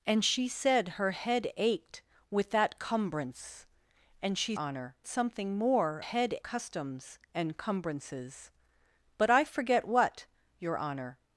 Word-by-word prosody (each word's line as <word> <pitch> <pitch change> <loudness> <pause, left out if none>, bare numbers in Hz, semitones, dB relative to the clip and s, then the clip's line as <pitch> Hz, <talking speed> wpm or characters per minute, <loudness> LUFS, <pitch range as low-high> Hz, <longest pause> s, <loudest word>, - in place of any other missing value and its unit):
And 215 -1 +4
she 255 0 +4
said 250 -5 +3
her 195 +1 0
head 240 +5 0
ached 230 - 0 0.3
with 200 -1 0
that 215 -1 +3
cumbrance; 155 - -4 0.5
and 195 0 -1
she 220 +3 +1
honor 135 -5 -6
something 230 -5 -2
more 215 -10 +2
head 240 +7 0
customs 155 - -7
and 160 -2 -3
cumbrances, 145 - -6 0.7
but 215 +2 +4
I 260 +4 +9
forget 260 -6 +1
what, 245 +3 +3 0.3
your 170 -3 -3
honor. 130 -4 -6
200 Hz, 125 wpm, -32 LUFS, 155-240 Hz, 0.7 s, I